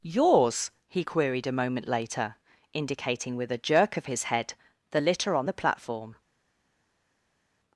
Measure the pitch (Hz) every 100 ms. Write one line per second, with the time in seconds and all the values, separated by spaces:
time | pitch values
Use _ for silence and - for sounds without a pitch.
0 | 165 190 330 226 120 - - _ _ 185
1 | 160 165 139 127 127 131 127 127 - 120
2 | 113 - 107 - _ _ _ 156 139 139
3 | - 123 131 123 123 120 - 156 208 -
4 | - 123 - 117 120 - _ _ _ 151
5 | 147 180 202 156 143 - 160 - - 113
6 | 113 113 _ _ _ _ _ _ _ _
7 | _ _ _ _ _ _ _